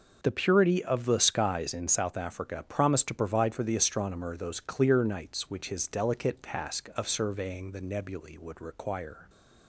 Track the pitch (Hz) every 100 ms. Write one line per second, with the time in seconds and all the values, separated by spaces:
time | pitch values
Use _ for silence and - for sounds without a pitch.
0 | _ - 135 - - 190 180 180 - 127
1 | 120 110 - - 104 87 78 87 85 -
2 | 90 95 87 - 87 82 - - 147 143
3 | - - 101 110 113 110 113 110 - 110
4 | 98 87 87 85 85 82 - - 131 127
5 | 113 95 78 - - 95 - 92 - 101
6 | 113 - 131 - - 82 76 - - -
7 | - - 107 101 95 92 95 95 92 101
8 | 98 92 80 80 82 80 82 - 107 95
9 | 80 78 - - _ -